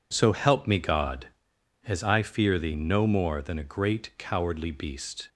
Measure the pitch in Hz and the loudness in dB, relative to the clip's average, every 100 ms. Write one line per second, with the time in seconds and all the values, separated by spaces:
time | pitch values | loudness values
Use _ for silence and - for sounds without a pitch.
0 | _ - 113 104 143 139 - 98 - 78 | _ 2 2 4 2 2 2 0 2 0
1 | 71 65 - _ _ _ _ _ - 92 | 0 -6 -12 _ _ _ _ _ -6 -4
2 | 107 107 104 - 101 90 80 76 80 101 | 2 2 2 2 2 2 0 -2 0 2
3 | 110 101 85 76 71 80 71 - 101 110 | 4 2 0 -2 -4 -8 -6 -2 0 0
4 | - - - 95 87 80 85 73 76 65 | -6 -16 -4 -2 -2 -2 -6 -6 -8 -8
5 | - - - | -12 -14 -16